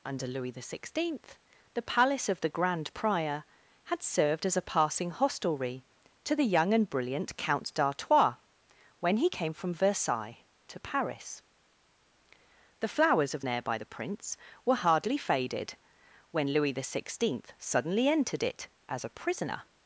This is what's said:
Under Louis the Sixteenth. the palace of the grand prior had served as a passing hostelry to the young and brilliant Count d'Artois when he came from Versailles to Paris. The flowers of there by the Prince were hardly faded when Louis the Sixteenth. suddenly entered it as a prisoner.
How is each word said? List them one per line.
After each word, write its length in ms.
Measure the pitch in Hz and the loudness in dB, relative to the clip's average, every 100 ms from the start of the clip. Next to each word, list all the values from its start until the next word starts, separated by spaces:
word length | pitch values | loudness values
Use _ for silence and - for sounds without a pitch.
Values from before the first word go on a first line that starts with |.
Under 220 | 147 135 | -6 -6
Louis 260 | 127 131 127 | -4 -4 -6
the 120 | 123 | -8
Sixteenth. 720 | - - - - 339 302 - - _ _ _ | -12 -12 -6 -4 -4 -6 -12 -20 _ _ _
the 80 | - | -8
palace 440 | - - 262 277 - | -2 4 4 4 -2
of 140 | 185 | -2
the 80 | 160 | -2
grand 420 | 165 180 170 151 | 0 0 0 -6
prior 480 | - 220 190 156 147 - _ _ _ | -2 0 0 0 -4 -8 _ _ _
had 160 | - 349 | -6 -4
served 460 | - - 147 160 190 | -2 2 2 2 0
as 100 | 180 | -2
a 100 | - | 0
passing 440 | 165 151 - 175 | 2 2 2 -4
hostelry 720 | 165 269 - 180 147 127 131 _ _ _ _ | 0 0 0 -2 0 -4 -6 _ _ _ _
to 120 | - | -2
the 100 | 285 | 0
young 280 | 254 170 175 | 4 4 4
and 160 | 226 208 | 4 4
brilliant 480 | 135 123 139 - - | 0 -2 -4 -6 -6
Count 340 | - 143 - | 0 0 0
d'Artois 600 | - 139 139 - 302 151 120 _ _ _ _ - _ | 0 0 0 4 6 6 0 _ _ _ _ -20 _
when 180 | 175 214 | 0 2
he 120 | 349 | 2
came 240 | - 160 | 0 -4
from 220 | 160 180 | -4 -6
Versailles 640 | 165 196 202 - 117 107 120 _ _ - | 2 2 2 -2 -2 -4 -12 _ _ -18
to 100 | - | -14
Paris. 640 | - 277 170 - - - _ _ _ _ _ _ _ _ _ _ _ _ _ _ | -4 -2 -2 -6 -14 -16 _ _ _ _ _ _ _ _ _ _ _ _ _ _
The 120 | 214 | -4
flowers 440 | - 320 208 139 | 2 4 4 2
of 80 | 139 | -2
there 180 | 131 120 | -2 -2
by 140 | - | -2
the 100 | 113 | -4
Prince 520 | 110 - 120 202 - - - - | -6 -8 -8 -6 -10 -12 -16 -6
were 160 | - 254 | 0 2
hardly 360 | 175 160 214 277 | 4 4 2 -2
faded 580 | - 139 127 - 110 - _ _ _ - _ | 0 0 0 -4 -6 -12 _ _ _ -20 _
when 220 | 160 143 | -2 2
Louis 180 | 143 143 | 2 2
the 120 | 135 | -2
Sixteenth. 680 | 127 - - - 226 123 - - | -4 -6 -6 -2 0 0 -8 -16
suddenly 500 | - 135 139 202 269 | 0 0 2 2 2
entered 360 | 311 262 156 | 2 0 -2
it 260 | 110 - - _ - | -4 -4 -16 _ -10
as 160 | 131 | -8
a 60 | 120 | -8
prisoner. 540 | - - 269 139 - - _ | -6 -6 -2 -4 -6 -10 _